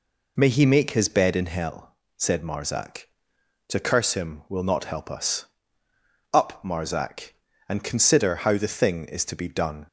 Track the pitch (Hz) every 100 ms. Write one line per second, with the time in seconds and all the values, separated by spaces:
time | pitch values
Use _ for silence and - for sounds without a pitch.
0 | _ _ _ - 139 120 139 139 135 113
1 | 101 - 92 90 85 87 82 - - _
2 | _ _ - 85 80 73 73 65 - -
3 | - _ _ _ _ _ _ 98 - 123
4 | 110 101 82 76 - 95 92 90 - 78
5 | - 65 - - - _ _ _ _ _
6 | _ _ _ 147 - - 95 82 80 82
7 | 65 - - _ _ _ - 104 - 120
8 | - 156 95 87 110 104 104 - 107 85
9 | 80 - - - 85 90 80 76 73